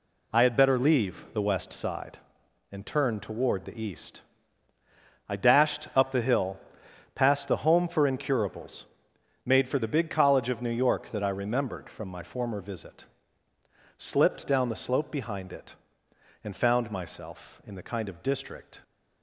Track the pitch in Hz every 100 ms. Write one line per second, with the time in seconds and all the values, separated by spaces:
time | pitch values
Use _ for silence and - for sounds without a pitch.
0 | _ _ _ 117 123 117 135 127 139 151
1 | 95 90 - 110 101 95 - - 98 85
2 | 82 - _ _ _ _ _ 98 101 151
3 | 135 107 - 110 127 98 90 110 110 82
4 | - - _ _ _ _ _ _ _ _
5 | _ _ - 104 120 139 151 - - -
6 | - 127 117 113 95 98 - - - -
7 | _ - 135 143 - 120 135 175 175 -
8 | 143 131 - 131 101 87 73 - - _
9 | _ _ _ _ 120 131 135 135 110 151
10 | 165 160 143 139 120 113 120 117 127 98
11 | - 104 101 98 101 120 135 85 - -
12 | 98 90 85 127 120 104 90 92 85 -
13 | - _ _ _ _ _ _ _ _ _
14 | - 139 165 - - 135 123 110 - 127
15 | 151 147 107 101 92 85 - - _ _
16 | _ _ _ _ 110 98 120 123 110 101
17 | 87 - 82 - - - - 95 - 117
18 | 104 85 131 135 - 76 - - _ _
19 | _ _